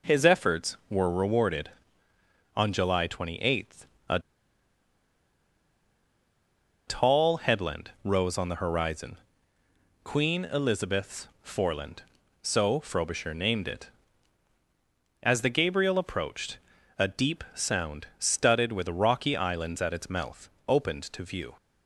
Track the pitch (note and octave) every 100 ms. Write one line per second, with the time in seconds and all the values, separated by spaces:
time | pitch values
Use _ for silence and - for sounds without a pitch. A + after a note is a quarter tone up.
0 | - C3+ D#3+ F3+ F#2 E2 - - _ G2
1 | F2+ F2+ G2 A#2 G#2 D#2+ - - _ _
2 | _ _ _ _ _ - G#2+ F#2 F2+ F2+
3 | E2+ - E2+ E2+ B2 B2+ - - - _
4 | - F2 - _ _ _ _ _ _ _
5 | _ _ _ _ _ _ _ _ _ _
6 | _ _ _ _ _ _ _ _ - -
7 | B2 C#3+ D#3+ E3 - A2 E2+ D#2+ - -
8 | G2 G2 F2+ F2 F2+ E2+ F2+ E2 E2 D#2
9 | C#2+ D#2+ _ _ _ _ _ _ _ _
10 | - D3+ D3+ F3 F3+ C#3+ C#3 G#2 F#2+ G2
11 | - - - _ - - F#2 D2 D2 -
12 | - _ _ _ - A#2 G#2 C#3+ - F#2
13 | E2 E2+ E2 D#2+ G2+ A2+ E2+ - - _
14 | _ _ _ _ _ _ _ _ _ _
15 | _ _ B2 B2 B2+ A#2+ E3+ F#3+ F#3+ F#3
16 | F3 - D#2 - - - _ _ _ -
17 | G2 - C3+ E3 - - - F#2+ D#2+ D2
18 | - _ - - B2 A#2 A#2+ G2+ F2+ E2+
19 | A2 B2 C#3+ C3+ F2+ F2 E2 E2 F2 F2
20 | - F2+ D2 - - _ - C#3 - D2
21 | - - F2 F#2 B1+ - _ _